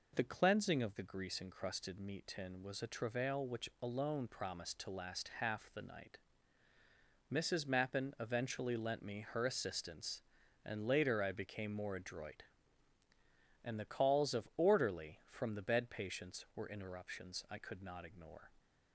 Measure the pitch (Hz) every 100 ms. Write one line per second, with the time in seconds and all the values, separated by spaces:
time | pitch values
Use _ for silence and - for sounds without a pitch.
0 | _ - 123 - 185 214 202 147 113 104
1 | 95 95 92 - 92 - 95 - - 92
2 | 98 98 - - 92 92 98 98 117 -
3 | 120 120 131 139 131 120 127 _ 123 123
4 | 147 151 120 - 98 87 85 - - 95
5 | 90 92 - - 117 107 - - 98 82
6 | - - _ _ _ _ _ - - -
7 | - _ _ 135 165 170 143 127 131 135
8 | 135 - 113 120 127 - 123 120 113 113
9 | 101 101 107 113 127 - 92 - - 78
10 | - - - - - _ - 107 107 143
11 | 143 110 98 95 95 - 107 104 104 95
12 | 90 87 76 - - _ _ _ _ _
13 | _ _ - _ _ - 117 110 104 -
14 | 135 143 147 120 - - 175 208 117 85
15 | 78 80 - - 117 104 95 117 120 -
16 | 95 - 92 - - - 104 101 92 90
17 | 90 - 95 92 - 104 - 92 95 90
18 | 85 85 80 78 - - _ _ _